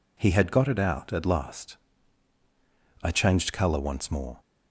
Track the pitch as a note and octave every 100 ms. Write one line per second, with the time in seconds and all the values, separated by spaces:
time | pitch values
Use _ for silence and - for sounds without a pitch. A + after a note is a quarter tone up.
0 | _ _ G#2 F2+ F#2 B2+ C3 G#2 G2 C2+
1 | - G2 F2+ E2+ C2+ - - - _ _
2 | _ _ _ _ _ _ _ _ _ _
3 | E2+ - G2+ F#2 - - F#2 D2 C#2+ C2+
4 | - D2+ B1+ A#1+ _ _ _